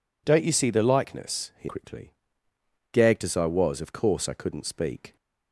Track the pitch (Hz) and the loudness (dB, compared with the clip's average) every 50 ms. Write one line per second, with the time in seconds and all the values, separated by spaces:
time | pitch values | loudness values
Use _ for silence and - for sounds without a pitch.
0 | _ _ _ _ _ - 151 160 110 165 147 - - 120 101 110 107 123 131 139 | _ _ _ _ _ 2 4 4 4 0 0 0 0 2 2 2 4 4 2 2
1 | - - - - - - - - - - _ _ - - - - _ - - - | 0 -4 -10 -14 -10 -8 -8 -8 -8 -12 _ _ -12 -10 -10 -10 _ -12 -16 -16
2 | - - _ _ _ _ _ _ _ _ _ _ _ _ _ _ _ _ - 120 | -16 -20 _ _ _ _ _ _ _ _ _ _ _ _ _ _ _ _ 2 4
3 | 113 113 110 - - 87 - 90 85 82 82 92 90 78 71 67 80 - - - | 6 6 4 2 -2 -4 -2 0 -2 0 2 2 2 0 0 -4 -10 -12 -8 -2
4 | - 107 87 78 - - 67 - - 92 - 73 - - - - 82 71 64 - | 0 0 0 0 -4 -8 -8 -6 -8 -8 -8 -6 -10 -12 -6 -6 -6 -6 -6 -10
5 | - - _ _ _ _ _ _ _ _ | -18 -20 _ _ _ _ _ _ _ _